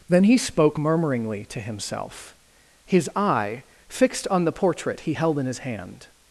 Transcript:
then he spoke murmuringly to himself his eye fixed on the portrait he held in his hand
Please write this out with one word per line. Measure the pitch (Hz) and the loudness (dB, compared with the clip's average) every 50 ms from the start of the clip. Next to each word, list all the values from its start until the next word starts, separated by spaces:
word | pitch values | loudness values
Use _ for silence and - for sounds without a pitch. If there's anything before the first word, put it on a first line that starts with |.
| _ - | _ 4
then | 180 180 196 | 4 6 8
he | 208 254 | 8 6
spoke | 247 - - - - 156 151 151 | 4 4 0 2 4 4 4 4
murmuringly | 156 147 156 160 170 165 147 131 117 113 110 107 101 104 _ | 2 0 0 2 2 0 0 -2 -2 -2 -4 -6 -6 -8 _
to | - - | -12 -10
himself | 101 120 110 101 - - 107 104 98 - - - - - - _ _ _ _ _ _ _ _ _ _ | -8 -8 -10 -10 -8 -8 -8 -8 -8 -10 -14 -18 -20 -20 -20 _ _ _ _ _ _ _ _ _ _
his | - 190 180 147 - - | 0 2 2 2 0 -4
eye | 190 202 196 147 117 104 104 110 131 - _ _ _ _ | -2 0 0 0 0 0 -4 -6 -10 -14 _ _ _ _
fixed | - - - 254 - - - - - | -16 0 0 0 2 2 -6 -4 0
on | 196 180 175 | 0 2 2
the | 160 147 | 0 0
portrait | - 196 180 156 - - 131 101 - | 0 0 0 0 -2 -6 -8 -8 -6
he | - 165 | -6 -6
held | 147 120 160 165 151 143 | -4 -2 -2 -2 0 -2
in | 131 | -4
his | 127 120 - | -6 -6 -8
hand | - 131 113 98 90 98 101 - - - _ _ _ _ | -8 -10 -8 -8 -10 -14 -16 -20 -20 -20 _ _ _ _